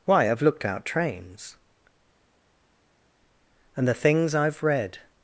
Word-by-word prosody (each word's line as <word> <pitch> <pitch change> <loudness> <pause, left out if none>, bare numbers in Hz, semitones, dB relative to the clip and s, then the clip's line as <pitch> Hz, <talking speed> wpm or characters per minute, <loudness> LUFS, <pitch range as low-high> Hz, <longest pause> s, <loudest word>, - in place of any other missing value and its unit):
Why, 190 - +4
I've 115 0 -1
looked 150 -5 +2
out 100 -2 -4
trains. 105 - -6 2.2
And 130 -2 0
the 125 - +2
things 155 +3 +2
I've 155 +1 0
read! 140 -11 -1
150 Hz, 115 wpm, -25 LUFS, 110-155 Hz, 2.2 s, Why